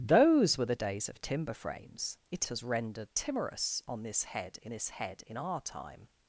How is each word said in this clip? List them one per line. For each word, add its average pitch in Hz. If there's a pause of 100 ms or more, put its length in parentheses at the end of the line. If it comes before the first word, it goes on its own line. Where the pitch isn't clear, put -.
Those 247
were 123
the 120
days 104
of -
timber 139
frames. - (140)
It -
has 117
rendered 113
timorous -
on 113
this 107
head -
in 113
this 110
head 95
in 113
our 160
time. - (200)